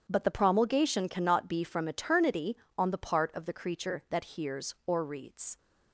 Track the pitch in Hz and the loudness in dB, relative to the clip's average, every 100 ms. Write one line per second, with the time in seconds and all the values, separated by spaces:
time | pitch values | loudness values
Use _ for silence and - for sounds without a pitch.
0 | - 190 196 - 202 196 226 269 302 - | 0 0 0 4 4 6 4 4 2 0
1 | 185 180 175 175 - 170 170 175 160 - | -2 0 2 2 2 -4 -2 -4 -4 -6
2 | - 339 320 196 160 240 _ - 185 185 | 0 2 4 0 -6 -8 _ -2 0 -2
3 | - 165 156 - 170 - 180 170 185 175 | 0 0 0 -4 -8 -6 -6 -4 -4 -6
4 | _ 170 - - 147 135 139 - - 170 | _ -6 -6 -8 -6 -4 -8 -6 -2 -2
5 | 151 143 123 - - - _ _ _ | -2 -8 -12 -6 -6 -6 _ _ _